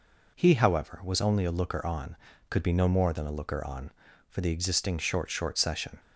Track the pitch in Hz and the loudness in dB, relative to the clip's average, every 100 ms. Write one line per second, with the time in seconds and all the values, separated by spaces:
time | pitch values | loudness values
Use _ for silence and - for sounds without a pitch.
0 | _ _ _ - 180 131 113 80 73 - | _ _ _ 2 4 6 6 4 -4 -10
1 | 92 92 104 104 90 85 90 80 85 80 | -4 0 2 2 2 0 -2 -2 -4 -4
2 | 71 - - - _ - 87 87 90 92 | -6 -14 -20 -20 _ -2 2 4 4 4
3 | 90 80 76 73 73 73 71 65 69 _ | 2 0 -6 -6 -6 -6 -6 -10 -12 _
4 | - - _ - 87 82 90 87 101 85 | -20 -20 _ -4 -2 -2 -2 -2 -2 -2
5 | - 90 - - 82 - - 76 - - | -2 -4 -4 -4 -4 -2 -2 -4 -10 -14
6 | _ | _